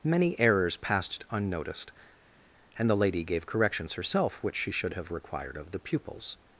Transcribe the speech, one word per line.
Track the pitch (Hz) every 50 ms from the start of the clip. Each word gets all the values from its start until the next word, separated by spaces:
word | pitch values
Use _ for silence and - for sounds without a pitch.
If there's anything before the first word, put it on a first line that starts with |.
| -
Many | 156 165 175 180 170 - -
errors | 117 117 104 95 90 85 -
passed | - - - 104 95 90 - - - - -
unnoticed, | 113 104 101 95 90 80 76 82 82 - - - - - - - - - _ - _ - - - _ - - _ - -
and | 113 113
the | 107
lady | 101 104 98 92 87 82
gave | 87 87 82 -
corrections | - - 113 110 101 - - 80 80
herself | - - - - - 196 170 113 - -
which | - 101 -
she | - - 101
should | - - - 90 -
have | 92 82 82
required | 85 80 - - - 71 69 67 - 76
of | 76 85
the | - 92
pupils. | _ - - 147 - - - - - - - _ _ _ _